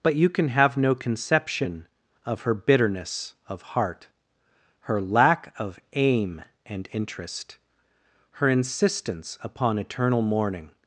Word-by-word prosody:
But 160 -2 +3
you 170 +4 +5
can 175 -4 0
have 140 +2 +5
no 135 -1 +3
conception 115 - -1 0.4
of - - -4
her 115 - +1
bitterness 105 - +1
of - - -9
heart, - - -4 0.7
her 105 -2 -2
lack 115 - +4
of 100 -5 -7
aim 115 - +1 0.2
and 95 -2 -9
interest, 105 -5 -7 0.7
her 140 - +1
insistence 130 - 0
upon 120 -5 -1
eternal 125 +3 0
mourning. 105 -7 -2
115 Hz, 120 wpm, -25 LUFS, 100-135 Hz, 0.7 s, you